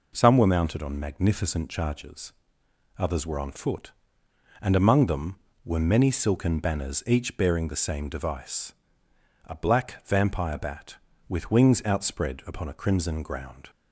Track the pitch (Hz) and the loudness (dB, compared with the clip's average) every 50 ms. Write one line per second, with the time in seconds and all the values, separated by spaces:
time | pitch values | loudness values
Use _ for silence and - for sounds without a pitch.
0 | _ _ - - - 120 127 131 110 95 90 87 85 80 - 80 78 71 71 71 | _ _ -2 4 6 6 8 8 6 6 6 4 2 0 -2 -6 -6 -6 -6 -6
1 | 73 73 - - 92 104 101 - 98 87 - 90 78 - - - 82 78 73 - | -6 -8 -4 -2 0 0 0 0 -4 -4 -4 -6 -6 -6 -6 -4 -4 -4 -4 -8
2 | - - - - - - _ _ _ _ _ _ _ _ _ _ _ _ _ - | -12 -20 -18 -18 -18 -18 _ _ _ _ _ _ _ _ _ _ _ _ _ -6
3 | 95 85 90 78 73 80 78 71 71 69 - - - 143 98 - - - _ _ | -4 -2 -2 -2 -4 -4 -6 -6 -6 -8 -10 -6 -4 -4 -4 -4 -10 -20 _ _
4 | _ _ _ _ _ _ _ _ _ _ _ - - 101 95 92 95 107 127 147 | _ _ _ _ _ _ _ _ _ _ _ -4 0 2 4 6 6 6 6 6
5 | 131 87 80 69 76 87 90 _ _ _ _ _ _ - 82 82 80 82 101 120 | 4 2 0 -4 -4 -8 -10 _ _ _ _ _ _ -4 -2 0 2 2 4 4
6 | 135 135 127 - - 110 95 - - 85 82 78 78 82 78 73 69 69 71 - | 4 2 0 0 0 0 0 0 0 -2 -2 0 -2 -2 -4 -4 -6 -6 -8 -8
7 | - 110 120 123 120 - - - 98 90 85 82 82 78 78 - - - 78 71 | -2 0 0 0 0 -4 -4 0 0 2 2 0 -2 -4 -4 -6 -6 -4 -4 -6
8 | 73 69 - 76 82 80 76 67 - - - - - - _ _ _ _ _ _ | -6 -6 -6 -6 -6 -6 -6 -6 -10 -12 -10 -10 -10 -12 _ _ _ _ _ _
9 | _ _ _ _ _ _ _ _ _ - 80 80 - 82 117 127 127 - - - | _ _ _ _ _ _ _ _ _ -16 -12 -4 0 2 2 2 0 -4 -16 -20
10 | _ - 101 98 101 101 - - 87 80 76 76 - 73 71 - - - - _ | _ 0 2 2 2 2 0 -2 -4 -4 -4 -6 -6 -8 -10 -10 -16 -20 -20 _
11 | _ _ _ _ _ _ 95 82 - - 110 117 131 131 120 - - 107 101 101 | _ _ _ _ _ _ -6 -6 -2 2 4 6 6 6 6 4 2 -2 -2 -2
12 | - - - - 80 69 65 65 - - - - 87 73 71 - - 107 98 92 | -2 -6 -6 -4 -6 -6 -6 -10 -14 -14 -10 -8 -8 -8 -10 -4 0 0 0 2
13 | 80 82 78 78 73 - 71 65 67 64 62 67 - - _ _ _ _ | 0 -2 -4 -4 -6 -8 -10 -10 -10 -14 -18 -20 -20 -20 _ _ _ _